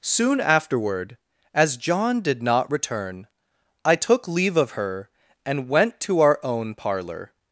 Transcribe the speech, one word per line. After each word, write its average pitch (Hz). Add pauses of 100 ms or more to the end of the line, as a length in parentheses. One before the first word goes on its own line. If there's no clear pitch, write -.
Soon 262
afterward, 117 (360)
as 151
John 208
did 135
not 120
return, 98 (560)
I 165
took 233
leave 180
of 143
her, 98 (360)
and 139
went 180
to 180
our 147
own 113
parlour. 92 (200)